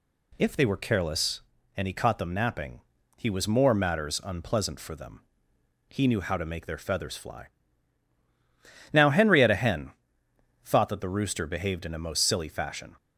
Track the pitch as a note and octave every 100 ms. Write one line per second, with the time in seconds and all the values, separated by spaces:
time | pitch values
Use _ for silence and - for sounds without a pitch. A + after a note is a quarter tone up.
0 | _ _ _ - A3+ - B2 F#2 - G#2
1 | E2 D#2 - - _ _ _ - F#2+ F2+
2 | A#2+ G#2 F2 F2+ A#2 G2 C#2 A#1+ _ _
3 | _ _ A#2 F#2+ G2+ A2+ C3+ G#2 F#2 D#2+
4 | D2 - G2 F2 - A2+ F#2 C#2 - D#2+
5 | - G#1+ _ _ _ _ _ _ _ -
6 | C3+ A2 - F#2 D#2+ E2 - D#2+ - F#2+
7 | C#2+ - - - - _ _ _ _ _
8 | _ _ _ _ _ _ - - - D3+
9 | D3 D3 A3 E3 A#2 G2+ B2 E2 C2+ _
10 | _ _ _ _ _ _ - B2 G#2+ G2
11 | F#2+ G2+ G2+ - D#2+ E2 G2 F2+ E2+ D#2+
12 | E2 D2+ - G2 D#2 - D2 - - -
13 | _